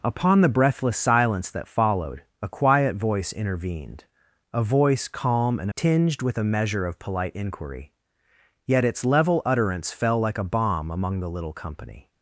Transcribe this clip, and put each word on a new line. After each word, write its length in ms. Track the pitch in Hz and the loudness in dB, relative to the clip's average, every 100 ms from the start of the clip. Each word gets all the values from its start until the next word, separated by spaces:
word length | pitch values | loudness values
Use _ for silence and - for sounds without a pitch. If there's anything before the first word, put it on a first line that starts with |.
Upon 380 | 120 - 180 196 | -4 0 4 6
the 80 | 175 | 6
breathless 480 | 120 135 - 127 - | 6 4 2 -2 0
silence 540 | - 117 120 98 - | 4 4 4 0 -4
that 160 | - - | -8 -4
followed 560 | - 110 95 78 65 _ _ | 0 2 2 -4 -8 _ _
a 80 | 98 | -10
quiet 460 | - 135 139 139 | 0 4 4 2
voice 360 | 98 110 101 92 | 0 -2 -2 -4
intervened, 720 | - 104 90 90 82 62 - _ _ _ _ _ | -6 -4 -4 -4 -6 -10 -16 _ _ _ _ _
a 120 | 120 | -4
voice 440 | 107 135 143 135 - | 2 4 4 2 -4
calm 520 | - 127 120 120 120 | -4 0 2 0 0
and 100 | 95 - | -4 -2
tinged 440 | 165 160 170 151 | 2 4 2 0
with 160 | 127 117 | -2 0
a 80 | |
measure 400 | 107 107 110 101 | 0 0 0 -2
of 140 | 90 - | -4 -6
polite 320 | - 92 92 | -6 -4 -4
inquiry. 600 | 98 101 - 73 65 67 _ _ _ _ _ _ _ - | -4 -8 -6 -10 -10 -14 _ _ _ _ _ _ _ 0
Yet 180 | 131 | 2
its 200 | 120 - | 2 0
level 360 | 123 143 160 170 | 2 2 4 0
utterance 480 | - 127 104 90 80 | 2 2 2 -2 -6
fell 260 | - 117 117 | -4 0 0
like 200 | 110 107 | 0 -2
a 40 | |
bomb 480 | 95 113 110 85 78 | -2 -2 0 -2 -4
among 300 | 85 92 95 | -4 -2 -2
the 100 | 87 | -4
little 220 | 87 82 | -6 -8
company. 560 | - 82 76 60 53 _ _ | -8 -12 -12 -14 -18 _ _